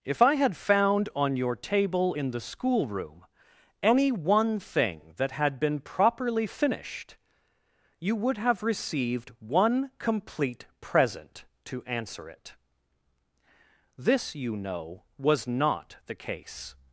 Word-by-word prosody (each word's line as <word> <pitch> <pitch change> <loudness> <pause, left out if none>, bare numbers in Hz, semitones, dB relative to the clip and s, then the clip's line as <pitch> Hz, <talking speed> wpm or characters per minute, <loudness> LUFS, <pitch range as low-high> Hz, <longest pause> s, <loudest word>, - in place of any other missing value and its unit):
If 140 - -4
I 265 +5 +8
had 270 - +2
found 200 0 +3
on 140 -1 +1
your 125 -1 -1
table 185 -1 0
in 140 -3 -3
the 120 - -4
schoolroom 105 - -3 0.6
any 260 +5 +5
one 215 +3 +2
thing 80 - -2
that 135 0 -1
had 145 -3 0
been 150 -1 0
properly 225 - +1
finished, 290 +6 -3 0.8
you 195 +7 -1
would 240 +3 0
have 225 -2 +1
received 130 - -2
one 225 - +2
complete 175 - -3
present - - 0 0.2
to 125 -1 -8
answer 120 -3 -6
it; - - -17 1.4
this 235 - +1
you 120 -5 -4
know 90 -4 -8
was 140 -2 +2
not 125 - -1
the - - -7
case. 65 +1 -10
155 Hz, 125 wpm, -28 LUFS, -, 1.4 s, I